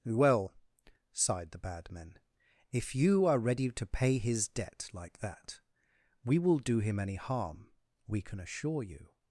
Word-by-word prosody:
Well," 120 -4 +4 0.6
sighed 85 -3 +1
the - - -14
bad 85 -1 -10
men," 85 +1 -16 0.5
if 120 +1 -3
you 190 +7 +6
are 150 -6 +5
ready 125 +2 +1
to - - -6
pay 130 0 +2
his 115 -3 +1
debt - - -7
like - - -14
that, - - -10 0.6
we 135 +7 +4
will 175 -3 +5
do 120 -3 +1
him 105 -1 -1
any 100 -1 -4
harm, 100 - -5 0.4
we 105 -1 -2
can 100 +2 -11
assure 150 - -4
you! 85 -10 -16
115 Hz, 160 wpm, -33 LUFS, 95-130 Hz, 0.6 s, you